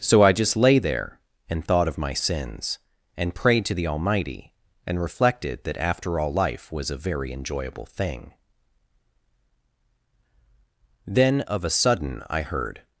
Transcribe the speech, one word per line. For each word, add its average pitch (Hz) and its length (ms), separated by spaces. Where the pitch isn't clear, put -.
So 107 200
I 98 100
just 104 240
lay 131 220
there 65 400
and 80 160
thought 87 240
of 80 120
my 69 140
sins, 69 680
and 87 200
prayed 117 300
to 104 100
the 85 100
Almighty, 78 640
and 90 120
reflected 85 640
that - 140
after 85 420
all 76 140
life 80 380
was 73 180
a 71 80
very 71 340
enjoyable 65 540
thing. - 480
"Then 131 360
of 101 220
a 85 60
sudden 78 640
I 80 100
heard 64 400